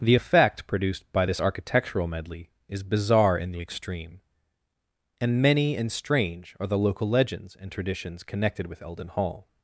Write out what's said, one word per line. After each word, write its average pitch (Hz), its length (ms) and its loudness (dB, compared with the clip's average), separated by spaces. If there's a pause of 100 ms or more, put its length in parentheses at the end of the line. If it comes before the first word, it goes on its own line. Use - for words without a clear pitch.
The 117 120 8
effect - 520 4
produced 95 460 -2
by 92 140 2
this 92 180 0
architectural 95 720 -2
medley 82 400 -10 (180)
is 98 160 -8
bizarre 104 540 4
in 90 160 -4
the 87 80 -8
extreme, 87 580 -10 (1000)
and 120 200 2
many 147 360 4
and 113 120 -2
strange 90 720 -2
are 98 80 -2
the 98 100 0
local 104 320 0
legends 113 460 0
and 95 160 -12
traditions 90 540 -6
connected 101 420 -4
with 90 140 -14
Eldon 85 260 -12
Hall. 90 400 -4 (160)